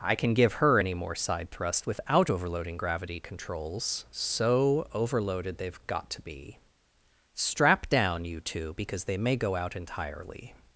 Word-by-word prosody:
I 105 Hz, -, +2 dB
can 115 Hz, +1 st, +1 dB
give 120 Hz, -2 st, +6 dB
her 150 Hz, -5 st, +6 dB
any 95 Hz, -2 st, +3 dB
more 85 Hz, -2 st, -5 dB
side -, -, -2 dB
thrust -, -, -1 dB
without -, -, +3 dB
overloading 85 Hz, -2 st, -3 dB
gravity 85 Hz, 0 st, -4 dB
controls, -, -, -5 dB
so 130 Hz, -, +2 dB
overloaded 100 Hz, -6 st, -2 dB
they've 90 Hz, -2 st, -8 dB
got -, -, -5 dB
to -, -, -5 dB
be. 70 Hz, 0 st, -14 dB, 0.7 s
Strap -, -, +4 dB
down, 85 Hz, -2 st, +3 dB
you 85 Hz, -2 st, -8 dB
two, 80 Hz, -1 st, -6 dB
because 100 Hz, -2 st, -5 dB
they 95 Hz, -, -2 dB
may 125 Hz, +6 st, +1 dB
go 95 Hz, -5 st, -1 dB
out 90 Hz, +1 st, -4 dB
entirely!" 90 Hz, -3 st, -9 dB
95 Hz, 155 wpm, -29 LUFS, 85-110 Hz, 0.7 s, give